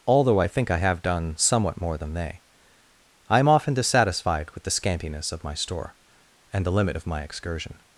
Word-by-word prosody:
Although 125 -4 +6
I 90 - +3
think 125 -7 -2
I 90 - +2
have 90 -1 +1
done 85 -3 -2
somewhat 105 +5 +3
more 85 -3 -4
than 75 +1 -9
they, 85 +1 -7 0.9
I 110 - +6
am 135 - +4
often 150 -1 +5
dissatisfied 110 -10 +2
with - - -16
the - - -5
scantiness 80 -3 -2
of 80 - -10
my 75 - -8
store 75 - -5 0.6
and 95 -2 -2
the 90 - -1
limit 95 -3 +1
of 80 +2 -9
my 75 -3 -5
excursion. 80 +2 -9
90 Hz, 195 wpm, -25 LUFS, 80-110 Hz, 0.9 s, Although